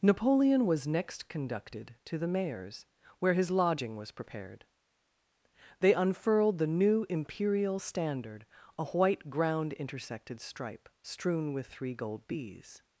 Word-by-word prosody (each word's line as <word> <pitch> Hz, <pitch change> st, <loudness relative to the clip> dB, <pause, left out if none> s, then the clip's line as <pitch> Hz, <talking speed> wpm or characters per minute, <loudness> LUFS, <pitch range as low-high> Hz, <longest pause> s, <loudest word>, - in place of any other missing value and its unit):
Napoleon 265 Hz, +6 st, +6 dB
was 160 Hz, -6 st, +1 dB
next 165 Hz, +4 st, -3 dB
conducted 125 Hz, -5 st, -8 dB
to 165 Hz, -, -5 dB
the 170 Hz, +1 st, -2 dB
mayor's, 145 Hz, -, -4 dB, 0.3 s
where 185 Hz, -1 st, +4 dB
his 185 Hz, 0 st, +2 dB
lodging 165 Hz, -, +1 dB
was 105 Hz, 0 st, -10 dB
prepared. -, -, -13 dB, 1.1 s
They 190 Hz, +2 st, +8 dB
unfurled 210 Hz, +3 st, +3 dB
the 160 Hz, -, +2 dB
new 200 Hz, +7 st, +3 dB
Imperial 195 Hz, +4 st, -1 dB
Standard, 130 Hz, -, -5 dB, 0.3 s
a 160 Hz, -, -2 dB
white 185 Hz, 0 st, +2 dB
ground 160 Hz, +1 st, 0 dB
intersected 125 Hz, -5 st, -9 dB
stripe -, -, -10 dB
strewn 160 Hz, -5 st, -2 dB
with 135 Hz, -2 st, -5 dB
three 130 Hz, -1 st, -7 dB
gold 110 Hz, -3 st, -8 dB
bees. -, -, -10 dB
165 Hz, 130 wpm, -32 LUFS, 130-190 Hz, 1.1 s, They